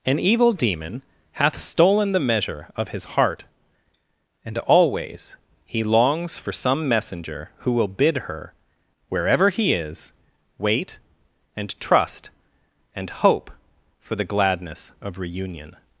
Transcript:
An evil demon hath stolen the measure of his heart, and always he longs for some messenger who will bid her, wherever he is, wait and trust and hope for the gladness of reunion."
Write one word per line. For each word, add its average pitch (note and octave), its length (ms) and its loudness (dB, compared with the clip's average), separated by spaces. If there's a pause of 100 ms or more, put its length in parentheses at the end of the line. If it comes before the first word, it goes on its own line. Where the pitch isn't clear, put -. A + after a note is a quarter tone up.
An C#3 140 2
evil A3+ 340 4
demon F#2+ 500 -2 (300)
hath D3 260 0
stolen G3+ 520 4
the F#3+ 80 2
measure G#2+ 560 -2
of - 140 -4
his - 160 -6
heart, G#2+ 400 0 (960)
and A2 160 -6
always C3+ 800 2 (280)
he A2+ 180 -2
longs C3 540 2
for - 140 -6
some D3 360 0
messenger E2+ 720 -2
who - 140 -2
will A#2 160 2
bid C#3 300 0
her, D#2+ 360 -10 (560)
wherever G#2 400 2
he F#3+ 240 0
is, D#2+ 400 -6 (440)
wait G#2+ 400 0 (580)
and G#2 240 -6
trust - 500 -2 (680)
and F#2+ 140 -6
hope - 420 2 (500)
for - 140 -6
the G2 100 -2
gladness F#2 680 -2 (100)
of F#2+ 160 -8
reunion." F2 580 -8 (240)